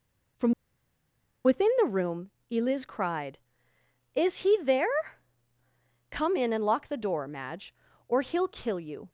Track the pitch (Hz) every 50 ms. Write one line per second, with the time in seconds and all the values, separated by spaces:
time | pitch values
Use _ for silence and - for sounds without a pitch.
0 | _ _ _ _ _ _ _ _ - 233 240 _ _ _ _ _ _ _ _ _
1 | _ _ _ _ _ _ _ _ - 254 262 - 381 440 508 523 440 262 190 190
2 | 180 175 170 170 180 202 _ _ _ _ 233 226 233 254 269 277 254 - - -
3 | 196 175 170 156 143 139 143 _ _ _ _ _ _ _ _ _ _ _ _ _
4 | _ _ _ - 339 370 - - - 381 415 415 311 247 262 262 311 440 554 605
5 | 622 - - _ _ _ _ _ _ _ _ _ _ _ _ _ _ _ _ _
6 | _ _ - - 302 330 392 294 247 233 220 220 214 208 220 285 - - 294 247
7 | 214 196 180 151 139 139 147 139 131 131 156 196 - - _ _ _ _ _ _
8 | _ - 240 262 269 - - 349 370 - - - - 240 196 180 165 151 151 -
9 | - -